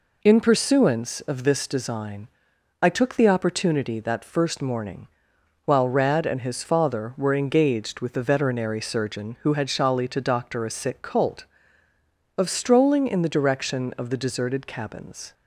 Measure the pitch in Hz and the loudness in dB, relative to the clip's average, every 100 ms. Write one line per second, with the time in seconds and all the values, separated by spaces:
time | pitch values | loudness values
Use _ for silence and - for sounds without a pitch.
0 | _ _ 208 226 226 220 - 277 196 113 | _ _ 6 6 6 2 4 4 4 2
1 | 117 - - 131 131 135 - 135 117 113 | -4 -8 -6 -2 0 0 -2 -4 -4 -6
2 | 104 101 104 _ _ _ _ _ 175 - | -8 -10 -14 _ _ _ _ _ 0 2
3 | 247 - 220 185 175 - 180 147 123 113 | 0 4 4 4 0 0 0 0 -2 -4
4 | 110 113 - 170 165 - 135 117 104 - | -4 -6 -4 -2 -2 -2 -4 -4 -6 -12
5 | 107 _ _ _ _ _ - 139 127 135 | -18 _ _ _ _ _ 2 2 4 2
6 | 135 151 156 131 127 120 - 165 156 117 | 2 2 0 -4 -4 -8 0 2 2 -2
7 | 113 127 139 139 139 156 151 113 - - | -8 -4 0 0 2 2 2 0 -4 -8
8 | 120 135 123 139 139 120 110 110 - 117 | -6 -4 0 2 2 0 -4 -4 -4 -4
9 | 107 - 107 117 151 147 139 - 135 127 | -4 -6 -10 -4 0 0 -2 0 0 0
10 | 127 139 127 123 - 123 113 - 131 - | -2 -4 0 -2 -2 -6 -6 -4 -6 -8
11 | - 240 143 - - _ _ _ _ _ | -4 0 0 -4 -20 _ _ _ _ _
12 | _ _ _ - 180 - - 247 277 285 | _ _ _ -4 -4 -4 4 4 6 2
13 | 262 190 165 151 139 135 - 131 127 - | 0 0 0 2 2 0 -4 -4 -6 -6
14 | 120 127 127 - 123 135 - - 107 - | -6 -4 -4 -4 -4 -4 -8 -10 -10 -12
15 | - - - _ | -16 -16 -18 _